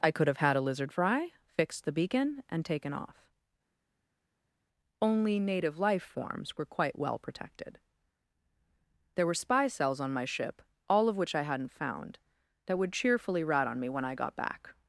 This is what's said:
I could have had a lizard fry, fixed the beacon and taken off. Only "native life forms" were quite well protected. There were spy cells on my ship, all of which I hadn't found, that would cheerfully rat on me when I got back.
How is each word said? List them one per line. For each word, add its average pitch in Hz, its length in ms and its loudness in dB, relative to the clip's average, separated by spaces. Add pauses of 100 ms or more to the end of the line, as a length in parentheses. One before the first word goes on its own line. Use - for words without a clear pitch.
I 160 80 6
could 151 160 4
have 143 100 2
had 143 180 4
a 135 60 4
lizard 135 300 -2
fry, 240 400 0 (140)
fixed - 400 -2
the 156 60 0
beacon 262 580 0
and 165 160 -2
taken 147 260 -4
off. - 380 -10 (1700)
Only 214 380 2
"native 175 400 0
life 196 240 2
forms" - 520 -8
were 151 100 -6
quite - 320 -2
well 131 200 -2
protected. - 640 -12 (1400)
There 175 100 2
were 170 200 -2
spy 269 200 2
cells 139 340 -2
on 135 140 -2
my 127 100 -2
ship, - 380 -6 (260)
all 214 200 6
of 202 100 0
which 180 160 0
I 151 80 2
hadn't 135 300 -2
found, 107 480 -6 (460)
that 185 120 0
would 185 140 0
cheerfully 214 520 2
rat 143 220 4
on 120 140 -2
me 127 100 -2
when 135 140 -2
I 131 100 -4
got 127 220 -4
back. - 400 -6 (120)